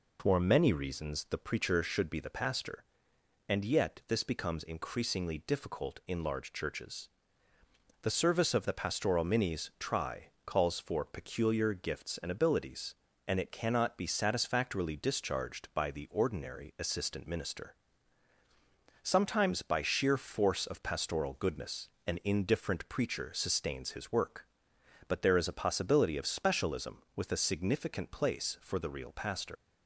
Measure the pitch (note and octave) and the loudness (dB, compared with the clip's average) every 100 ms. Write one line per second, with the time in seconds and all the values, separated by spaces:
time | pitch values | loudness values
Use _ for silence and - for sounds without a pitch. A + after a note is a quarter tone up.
0 | _ - G2+ F2+ F2+ C3 E3 D2+ C#2 - | _ -2 4 4 6 6 6 2 -2 -4
1 | D2+ D2+ - - - A2+ - E2+ D#2+ - | -6 -6 -4 -6 -2 -2 2 2 2 -2
2 | F2 D#2 - - B1+ - - - _ _ | -2 -4 -6 -6 -4 -4 -8 -12 _ _
3 | _ _ _ _ - G2+ G#2 D3+ F#2+ - | _ _ _ _ 0 0 4 2 2 -4
4 | - A2+ - - F2+ E2 D#2+ E2 - B2 | -2 -2 0 -2 -2 -4 -6 -8 -4 -2
5 | A#2 G2 F2 D#2 - C#3+ - - - - | -2 -2 -2 -4 -2 -4 -4 -6 -6 -8
6 | - F2 D#2 C2+ - - D2+ - - - | -6 -2 -2 -4 -6 -6 -4 -6 -10 -12
7 | - _ _ _ _ _ _ _ _ _ | -14 _ _ _ _ _ _ _ _ _
8 | A2 - E3+ E3+ E3 A2 G2 - F2+ - | -2 2 4 4 4 2 2 -2 -4 0
9 | G2+ F2 E2 A2+ F#2+ D#2+ - _ - G#2+ | 4 4 4 4 2 0 -8 _ -2 0
10 | C2+ - - _ - G2 F2 - - D#2 | -2 -6 -14 _ 0 4 4 2 -2 -2
11 | - - - - A2 A2 A2 F#2+ - D2 | -2 -8 -8 0 2 4 0 0 -4 -4
12 | - - F2 F#2+ E3 G#2+ C#2+ - - - | -6 -6 -4 2 4 4 -2 -10 -12 -14
13 | _ _ - F#2+ - - A2+ A#2+ A#2 - | _ _ -2 -2 -2 -4 0 2 0 -2
14 | F2+ - G#2+ A#2 - B2 B2+ G2+ E2+ D2+ | -4 0 0 0 0 0 0 -2 -2 0
15 | C3 - - C2+ A#1+ - - - D2 C#2+ | -2 -2 -2 -2 -4 -10 -6 -2 -2 -4
16 | C#2+ F2+ B2 F#2+ C2 B1+ C#2 - - - | -6 0 0 0 -6 -10 -12 -8 -4 -4
17 | - - C#2+ E2+ C#2 - - _ _ _ | -4 -6 -4 -4 -4 -8 -12 _ _ _
18 | _ _ _ _ _ _ _ _ _ _ | _ _ _ _ _ _ _ _ _ _
19 | - F#3 G3+ G#3+ G3 F3+ - D#2+ - - | 2 4 4 4 4 2 0 0 2 2
20 | C3+ C3+ - - G2+ F#2 - F#2+ - E2+ | 4 2 -2 4 4 4 -4 -6 -4 -4
21 | - D#2+ C#2+ - F#2+ C#2+ - - - _ | 0 0 0 0 -2 0 -8 -8 -12 _
22 | - F2 G2+ G2+ F#2 A2+ - F2 - - | -4 -2 2 2 4 2 2 -4 -2 -2
23 | A#2+ - C2 - - - - C2+ - C#2 | -2 -2 -6 -6 -2 -2 -2 -6 -8 -10
24 | - A#2 - - - _ _ _ _ - | -2 0 0 -6 -20 _ _ _ _ -20
25 | - F2+ G2 F2+ E2+ - F2+ - F#2 D3 | -4 2 6 4 2 -2 -2 -2 4 4
26 | F#2+ D2 - - F#3+ F3 E2+ C2+ - G#1 | 4 0 -4 0 0 0 -2 -2 -6 -12
27 | _ - - F#2+ - D#2+ F#2 B2 D#3+ - | _ -8 -4 -2 -2 0 0 0 -2 -6
28 | - - C#3 C2+ - - - F#2+ D#2+ C#2 | -8 -2 -2 -2 -6 -8 -4 -4 -4 -6
29 | B1 - G#2+ F#2 - E2 _ _ | -10 -6 -6 -6 -8 -14 _ _